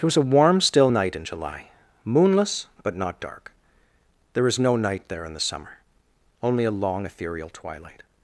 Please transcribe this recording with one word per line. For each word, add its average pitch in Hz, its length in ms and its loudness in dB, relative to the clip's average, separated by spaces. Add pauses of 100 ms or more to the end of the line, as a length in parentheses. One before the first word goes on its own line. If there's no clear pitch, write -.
It - 40 -2
was 165 120 2
a 156 40 6
warm 147 400 6
still 139 280 4
night 98 260 0
in 80 120 -10
July 78 400 -10 (400)
moonless 190 600 2 (160)
but 95 120 -4
not 90 240 -6
dark. - 320 -14 (800)
There 123 160 0
is 117 100 -2
no 127 200 2
night 98 320 -4
there 85 160 -10
in 80 80 -12
the 78 80 -10
summer - 400 -10 (600)
only 120 220 0
a 110 80 0
long 98 320 -4
ethereal 85 460 -10
twilight. - 520 -16 (220)